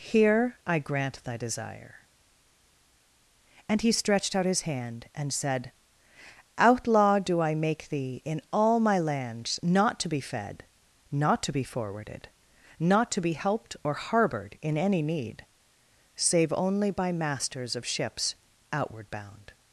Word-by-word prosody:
Here 225 Hz, +2 st, +4 dB
I 170 Hz, -2 st, +1 dB
grant 140 Hz, -2 st, -4 dB
thy 125 Hz, -2 st, -7 dB
desire." 115 Hz, -2 st, -9 dB, 1.6 s
And 215 Hz, 0 st, +2 dB
he 230 Hz, 0 st, +4 dB
stretched 200 Hz, -2 st, +2 dB
out 185 Hz, -1 st, +2 dB
his 185 Hz, -1 st, +2 dB
hand 120 Hz, -7 st, -7 dB
and 145 Hz, -3 st, -6 dB
said: 130 Hz, -2 st, -2 dB, 0.9 s
"Outlaw 220 Hz, -4 st, +6 dB
do 180 Hz, -3 st, 0 dB
I 155 Hz, -2 st, +1 dB
make 155 Hz, 0 st, -2 dB
thee 130 Hz, -4 st, -6 dB
in 155 Hz, +1 st, -5 dB
all 220 Hz, +4 st, +4 dB
my 215 Hz, -3 st, +4 dB
lands 130 Hz, -8 st, -3 dB
not 185 Hz, +4 st, +3 dB
to 180 Hz, -, -2 dB
be 150 Hz, -3 st, -2 dB
fed, 105 Hz, -6 st, -9 dB, 0.5 s
not 150 Hz, +10 st, +2 dB
to -, -, -1 dB
be 140 Hz, -2 st, -2 dB
forwarded, 105 Hz, -4 st, -9 dB, 0.5 s
not 200 Hz, +8 st, +4 dB
to 205 Hz, -, 0 dB
be 170 Hz, -2 st, 0 dB
helped 200 Hz, +8 st, -3 dB
or 150 Hz, 0 st, -1 dB
harbored 125 Hz, -, 0 dB
in 155 Hz, 0 st, -2 dB
any 190 Hz, -1 st, +1 dB
need, 150 Hz, -8 st, -5 dB, 0.7 s
save 165 Hz, -3 st, +4 dB
only 200 Hz, +2 st, +1 dB
by 185 Hz, -1 st, -2 dB
masters 140 Hz, -7 st, -3 dB
of 120 Hz, -, -8 dB
ships -, -, -2 dB, 0.4 s
outward 110 Hz, -1 st, -5 dB
bound. 100 Hz, -1 st, -13 dB
155 Hz, 145 wpm, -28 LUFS, 125-200 Hz, 1.6 s, Outlaw